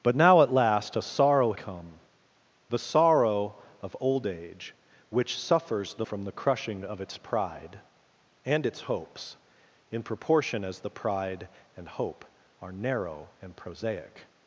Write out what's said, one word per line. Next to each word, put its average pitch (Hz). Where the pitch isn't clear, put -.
But 120
now, 170
at 131
last, 110
a 110
sorrow 139
come 85
the 127
sorrow 120
of 98
old 131
age, 85
which 120
suffers 110
the 110
from 104
the 98
crushing 110
of 95
its -
pride 87
and 147
its -
hopes, -
in 113
proportion 117
as 95
the 101
pride 95
and 87
hope -
are 92
narrow 92
and 90
prosaic. 92